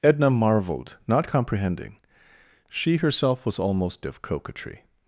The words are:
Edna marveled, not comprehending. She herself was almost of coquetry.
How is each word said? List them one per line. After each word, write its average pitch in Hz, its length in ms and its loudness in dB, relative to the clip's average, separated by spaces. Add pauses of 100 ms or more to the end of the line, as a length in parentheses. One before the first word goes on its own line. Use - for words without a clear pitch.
Edna 147 280 6
marveled, 107 640 0 (100)
not 120 200 2
comprehending. 101 720 -2 (720)
She - 260 0
herself 139 480 0
was 110 140 -2
almost 92 480 -2
of 69 160 -10
coquetry. - 640 -10 (220)